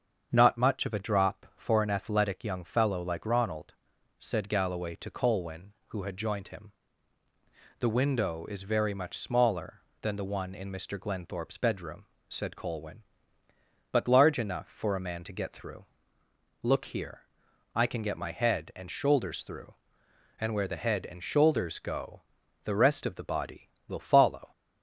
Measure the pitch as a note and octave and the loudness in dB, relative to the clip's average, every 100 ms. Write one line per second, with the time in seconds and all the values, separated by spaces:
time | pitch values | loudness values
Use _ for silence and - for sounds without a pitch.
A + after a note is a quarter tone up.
0 | _ _ _ A#2 A#2+ - B2+ - - G#2 | _ _ _ 6 6 6 0 2 -4 -4
1 | - G2+ F#2+ - - _ - A2 G#2 G2+ | 2 4 4 0 -20 _ 2 2 4 -2
2 | - G#2 G2+ F#2 G#2+ F#2 F2 A#2+ A2 F#2 | 0 0 0 -2 -6 -6 -2 0 2 0
3 | F2 E2+ A2 A#2+ G#2+ D#2 - _ _ _ | -2 -4 0 0 0 -4 -10 _ _ _
4 | _ _ - A2+ G2+ G2+ F#2 F2+ F2 E2+ | _ _ -2 -2 0 0 0 -2 -6 -6
5 | G2+ - B2 G#2+ E2+ D#2+ G2+ _ _ G#2+ | -10 0 0 2 -2 -10 -14 _ _ -6
6 | F#2+ F#2+ G#2+ G#2 G2 - G2+ _ _ _ | -6 -4 -4 -4 -8 -14 -16 _ _ _
7 | _ _ _ _ _ _ - _ A#2+ A2+ | _ _ _ _ _ _ -20 _ 0 2
8 | C#3+ B2 F#2+ E2 - G2+ F#2+ G#2+ G#2+ G2 | 2 2 0 -2 -6 -8 -2 0 0 -2
9 | F2+ - - B2 A#2+ F2+ E2 - _ _ | -6 -6 0 4 4 2 -6 -16 _ _
10 | A2 G#2 G2 G2+ F#2 F#2 G2 F#2+ - G2 | -4 -2 -2 -4 -4 -6 -8 -6 -6 -6
11 | G#2+ F#2+ F2 F2+ E2 - A#2 G2 E2 F2 | -4 -4 -4 -6 -6 0 0 0 -6 -10
12 | - _ _ - G2 - F2+ D#2+ D#2 G#2 | -16 _ _ -6 -6 -6 -6 -6 -8 -14
13 | _ _ _ _ _ _ _ _ _ A#2+ | _ _ _ _ _ _ _ _ _ 0
14 | A#2+ B2+ D3+ C#3+ G#2 E2+ - - G#2+ F#2+ | 6 8 8 4 -4 -4 -8 -4 -2 -2
15 | F#2 E2+ E2+ F2+ F#2+ - D#2+ C#2+ G2 _ | -4 -6 -8 -6 -6 -6 -12 -12 -16 _
16 | _ _ _ _ _ _ A#2 C3+ - G#2+ | _ _ _ _ _ _ 0 0 0 -6
17 | E2+ - _ _ _ _ _ A2 - A#2 | -6 -12 _ _ _ _ _ -2 0 0
18 | G#2 E2 E2+ E2 A#2 F2+ D#2 - F#2+ - | -4 -4 -8 0 0 0 -4 -12 -10 -2
19 | C#3+ C#3+ - - - D2+ - - _ _ | 2 2 2 -8 -10 -12 -12 -20 _ _
20 | _ _ _ - A2+ G#2 G2 F#2 A#2 G#2 | _ _ _ -6 -2 0 -2 -2 0 0
21 | - F2+ - C#3+ D#3+ B2+ F2 - - D2+ | -2 -10 -2 4 4 4 -4 -6 -6 -6
22 | C2+ - _ _ _ _ - G2+ C3 D3 | -6 -14 _ _ _ _ -4 4 4 4
23 | A#2+ - E2+ D#2 C#2+ C#2+ _ _ - F#2 | -4 -6 -4 -4 -4 -12 _ _ -10 -10
24 | - C#3 A#2+ C#2 - _ _ _ | 6 6 6 0 -14 _ _ _